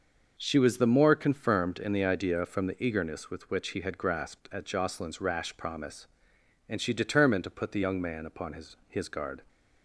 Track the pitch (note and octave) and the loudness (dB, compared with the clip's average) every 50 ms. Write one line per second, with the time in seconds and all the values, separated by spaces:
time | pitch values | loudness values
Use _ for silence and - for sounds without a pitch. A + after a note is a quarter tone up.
0 | _ _ _ _ _ _ _ _ - - - C#3 B2+ B2 G#2+ - B2+ A#2 A#2+ C3+ | _ _ _ _ _ _ _ _ -4 2 4 6 6 6 4 4 4 6 6 8
1 | D3+ D3+ D3+ D3+ - D3 C3+ - - A#2+ A2 F#2 F2 F2+ F2+ - G2+ G2+ G2+ G2+ | 8 8 6 6 4 -2 -2 0 2 2 4 4 2 0 -4 -4 -4 -2 0 2
2 | G2 F#2 F#2 E2+ G2 F2+ E2+ E2+ F2 - - G2+ F#2+ F#2 - _ A#2 B2+ G#2+ G2+ | 2 2 2 2 2 0 0 0 -2 -2 -2 -2 -2 -2 -2 _ -4 -2 0 0
3 | E2+ D#2+ D2+ - - - - E2+ - _ G#2 F#2 - - - G2 F2 F#2+ F2 - | -2 -2 -6 -10 -10 -12 -12 -12 -6 _ -4 -4 -4 -4 -8 -4 -6 -6 -6 -2
4 | - F#2+ E2+ D#2 C#2 - - _ _ - - G2 E2+ - - F#2+ F#2 F2+ - - | -2 -2 -2 -2 -6 -10 -12 _ _ -12 -12 -12 -8 -4 -2 -2 -2 -2 -4 -6
5 | F2 D#2+ D#2 - F#2+ F#2 E2+ E2+ - - - - - E2+ E2 D#2+ D2+ - - - | -8 -10 -8 -4 -2 -2 -2 -2 -6 -8 -12 -8 -8 -8 -6 -6 -10 -10 -12 -16
6 | - _ _ _ _ _ _ _ _ _ _ _ _ - A2+ G#2+ - - A2+ G#2+ | -20 _ _ _ _ _ _ _ _ _ _ _ _ -10 -8 -4 -2 -2 -2 -2
7 | A2 - - D3 D3 C3+ G#2+ F#2 E2+ F#2+ _ - A2 - - G#2 G2 F#2+ F#2+ F#2 | -2 2 4 6 6 6 4 2 0 -6 _ -8 -8 -4 -2 -2 0 0 0 -2
8 | F2 E2+ D#2+ D#2+ D#2+ D#2+ _ - F2+ E2 E2+ E2 D2+ - - _ _ _ - G2+ | -4 -4 -6 -8 -10 -12 _ -10 -10 -10 -10 -12 -16 -18 -20 _ _ _ -6 -6
9 | F2 - - D#2+ D2 C#2 C2+ - - _ _ _ _ _ _ _ | -6 -4 -6 -6 -6 -6 -8 -12 -16 _ _ _ _ _ _ _